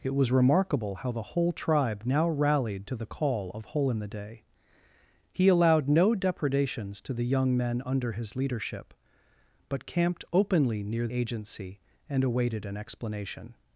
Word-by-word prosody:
It 135 +1 -2
was 135 -3 +3
remarkable 130 - +3
how 125 +5 -4
the 115 -3 -7
whole 175 0 +2
tribe 135 -10 0
now 145 +6 +3
rallied 145 -10 0
to 130 - -4
the 115 -1 -6
call 110 - -2
of 110 +2 -10
Hole 140 -3 0
in 110 - -2
the 105 - -6
Day. 105 +2 -10 0.9
He 185 - +3
allowed 165 -6 +6
no 175 +10 +5
depredations 140 - -1
to 135 - -5
the 120 0 -2
young 130 0 +2
men 120 0 0
under 130 -2 -1
his 105 -1 -6
leadership, 130 -5 -4 0.8
but 135 -3 -4
camped 175 0 -1
openly 155 - +3
near 115 +3 -2
agency 110 -5 -4 0.3
and 135 -2 +1
awaited 120 -4 0
an 100 0 -6
explanation. 105 -2 -7
125 Hz, 160 wpm, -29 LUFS, 110-145 Hz, 0.9 s, allowed